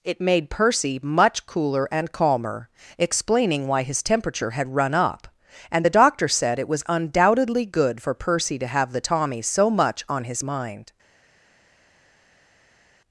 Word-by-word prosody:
It 180 - -5
made 180 -4 +1
Percy 210 - +1
much 160 +9 +3
cooler 140 -5 -2
and 155 +1 -3
calmer 125 - -1 0.3
explaining 175 - +1
why 135 -1 0
his 135 0 -2
temperature 220 - -2
had 130 +1 -5
run 140 0 0
up, 180 +2 0 0.4
and 165 0 0
the 170 - +4
doctor 225 - +5
said 120 -2 +1
it 135 - -5
was 155 -1 -3
undoubtedly 205 - +2
good 130 - -1
for 135 +2 -4
Percy 170 -2 -2
to 130 - -5
have 130 -1 -1
the 125 - -3
Tommy 150 -4 -2
so 195 - +2
much 215 - 0
on 135 -4 -4
his 125 +2 -5
mind. 120 -6 -8
150 Hz, 150 wpm, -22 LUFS, 130-180 Hz, 0.4 s, doctor